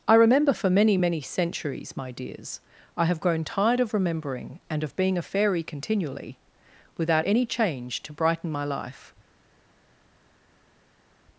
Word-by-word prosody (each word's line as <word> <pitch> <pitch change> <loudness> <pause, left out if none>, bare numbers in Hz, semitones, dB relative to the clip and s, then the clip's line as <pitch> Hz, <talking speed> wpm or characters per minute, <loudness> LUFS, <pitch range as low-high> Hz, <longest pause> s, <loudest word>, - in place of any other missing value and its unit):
I 220 - +8
remember 260 +6 +7
for 195 - 0
many, 205 +2 +5
many 175 -3 +1
centuries, 170 0 -4
my 130 -1 -6
dears. 65 - -9 0.4
I 170 - +2
have 170 -1 0
grown 165 -3 +1
tired 225 +9 +2
of 230 -3 0
remembering 160 -6 -3
and 155 -1 -3
of 155 - -5
being 190 0 +1
a 175 - -1
fairy 195 -2 +1
continually, 155 -1 -4 0.6
without 160 -1 +2
any 230 +5 +3
change 145 - -2
to 150 - -11
brighten 165 +2 0
my 145 -1 -3
life." 140 -2 -7
170 Hz, 140 wpm, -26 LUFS, 150-205 Hz, 0.6 s, I